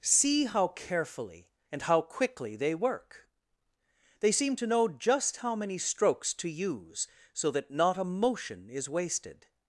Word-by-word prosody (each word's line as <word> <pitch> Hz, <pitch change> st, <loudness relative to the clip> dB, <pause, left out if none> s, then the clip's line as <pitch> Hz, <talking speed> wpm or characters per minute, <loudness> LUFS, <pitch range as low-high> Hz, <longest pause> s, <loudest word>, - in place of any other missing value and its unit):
See 290 Hz, -9 st, +6 dB
how 200 Hz, -8 st, +2 dB
carefully 100 Hz, -, -6 dB, 0.2 s
and 145 Hz, -1 st, -7 dB
how 165 Hz, 0 st, +4 dB
quickly 250 Hz, -, -3 dB
they 150 Hz, +7 st, 0 dB
work! 250 Hz, +10 st, -4 dB, 0.9 s
They 210 Hz, -, +5 dB
seem 275 Hz, +4 st, +3 dB
to 235 Hz, -1 st, -4 dB
know 230 Hz, 0 st, +4 dB
just 260 Hz, +5 st, +1 dB
how 240 Hz, -1 st, -3 dB
many 205 Hz, -4 st, -5 dB
strokes 175 Hz, +4 st, +2 dB
to 170 Hz, -, -5 dB
use, 155 Hz, -, -4 dB, 0.3 s
so 150 Hz, -, 0 dB
that 140 Hz, -1 st, -4 dB
not 170 Hz, +6 st, +3 dB
a 190 Hz, -, -2 dB
motion 185 Hz, -, -2 dB
is 135 Hz, +2 st, -5 dB
wasted. 170 Hz, +2 st, -4 dB
180 Hz, 155 wpm, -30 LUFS, 150-235 Hz, 0.9 s, See